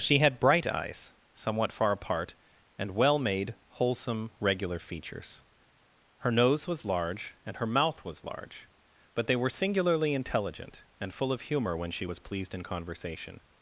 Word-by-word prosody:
She 145 Hz, -, +7 dB
had 140 Hz, -4 st, +6 dB
bright 170 Hz, -, +7 dB
eyes, -, -, -3 dB, 0.2 s
somewhat 110 Hz, 0 st, -1 dB
far 110 Hz, -2 st, +2 dB
apart, 100 Hz, -2 st, -2 dB, 0.4 s
and 100 Hz, -1 st, -5 dB
well 140 Hz, +6 st, +6 dB
made, 100 Hz, -3 st, 0 dB, 0.2 s
wholesome, 115 Hz, -2 st, 0 dB
regular 95 Hz, -3 st, +1 dB
features. 85 Hz, -1 st, -10 dB, 0.7 s
Her 125 Hz, -, 0 dB
nose 125 Hz, +8 st, +5 dB
was 170 Hz, -8 st, -2 dB
large, 90 Hz, 0 st, -2 dB
and -, -, -9 dB
her 115 Hz, -, -1 dB
mouth 140 Hz, +7 st, +3 dB
was 85 Hz, -5 st, -10 dB
large, -, -, -11 dB, 0.5 s
but 115 Hz, -1 st, -1 dB
they 130 Hz, -, +5 dB
were 125 Hz, +1 st, +1 dB
singularly 175 Hz, -3 st, +3 dB
intelligent, 130 Hz, -1 st, -3 dB
and 95 Hz, -2 st, -6 dB
full 135 Hz, +6 st, -1 dB
of 125 Hz, -, -6 dB
humor 125 Hz, -, -1 dB
when 85 Hz, +1 st, -4 dB
she 90 Hz, +2 st, -4 dB
was 90 Hz, -1 st, -6 dB
pleased 95 Hz, -2 st, -7 dB
in 90 Hz, -, -6 dB
conversation. 85 Hz, -2 st, -8 dB
110 Hz, 165 wpm, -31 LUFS, 95-135 Hz, 0.7 s, She